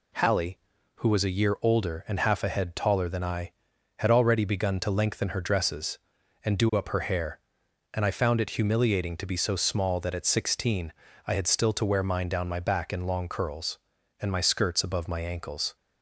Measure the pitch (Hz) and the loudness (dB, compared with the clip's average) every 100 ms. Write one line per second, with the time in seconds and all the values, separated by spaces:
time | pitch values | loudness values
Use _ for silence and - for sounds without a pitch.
0 | _ - 113 101 87 - _ _ _ _ | _ 0 2 2 0 -8 _ _ _ _
1 | 117 104 98 92 104 101 113 113 92 82 | 2 4 2 2 0 2 2 2 0 -6
2 | - 101 110 104 98 101 90 - 107 98 | -4 -2 0 2 0 -2 -4 -2 0 2
3 | 87 90 90 87 87 _ _ _ _ - | 0 -2 -4 -4 -6 _ _ _ _ -2
4 | 107 117 117 113 98 98 101 95 - 98 | 4 4 4 2 0 0 0 0 0 0
5 | 107 - 98 98 87 98 - 78 - - | 0 0 -4 -4 0 0 0 -4 -8 -10
6 | _ _ _ _ 110 101 113 104 - 95 | _ _ _ _ -2 2 2 2 0 -4
7 | - 92 80 - _ _ _ _ _ - | 0 -2 -2 -8 _ _ _ _ _ 0
8 | 104 - 120 113 107 - 101 113 120 98 | 0 2 2 2 0 0 2 2 2 2
9 | 85 85 92 90 - 95 - 104 95 90 | 0 -6 -4 -4 -2 0 0 0 0 0
10 | 90 90 - 117 - - 120 98 82 - | -2 -4 -2 -2 -2 -2 0 -2 -4 -12
11 | - - - 98 90 - 113 104 101 98 | -20 -14 -4 -2 0 2 2 2 2 2
12 | 95 90 90 90 87 90 90 92 85 92 | 2 0 0 -2 -2 -2 0 0 -2 -4
13 | 90 92 87 - 82 78 - - _ _ | -2 -2 -2 -2 -4 -4 -8 -10 _ _
14 | _ _ 104 92 - - 98 - 87 90 | _ _ -2 0 0 2 0 0 -2 -4
15 | 85 85 85 87 80 76 - - _ _ | -2 -4 -4 -6 -8 -6 -8 -8 _ _